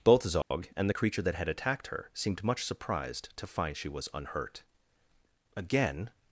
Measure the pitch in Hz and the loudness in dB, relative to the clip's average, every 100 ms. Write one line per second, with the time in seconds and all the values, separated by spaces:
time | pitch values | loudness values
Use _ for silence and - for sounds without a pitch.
0 | 113 127 95 82 - 82 - - 98 - | 10 8 6 0 0 -2 -4 0 0 2
1 | 107 - 90 82 82 - 127 135 - - | 0 2 -2 0 -4 -2 -2 -4 -6 -8
2 | - - 107 92 107 127 - - - 87 | -8 -6 -4 0 -2 -2 -4 -6 -2 -2
3 | 65 62 - - - - 80 73 76 71 | -2 -8 -12 -12 -6 -2 -2 -4 -6 -6
4 | - 73 76 76 64 - - _ _ _ | -6 -8 -6 -6 -6 -12 -20 _ _ _
5 | _ _ _ _ _ - 90 135 107 69 | _ _ _ _ _ -10 0 2 2 -2
6 | 113 _ _ | -8 _ _